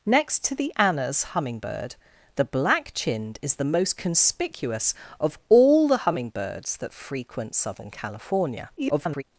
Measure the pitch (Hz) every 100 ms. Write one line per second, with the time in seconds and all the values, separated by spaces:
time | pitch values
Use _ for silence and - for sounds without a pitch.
0 | - 262 294 - - 269 285 - 202 151
1 | 127 139 - 170 135 113 110 107 117 -
2 | _ _ _ - 139 127 160 320 - -
3 | - 113 110 110 143 - 139 170 185 -
4 | 180 165 - - 339 - 127 110 - -
5 | - - 151 - _ 240 262 311 302 254
6 | - 143 120 101 98 92 - - 117 -
7 | - 135 120 - 110 - 113 92 104 -
8 | 107 104 - 196 160 110 - - 269 147
9 | 170 139 -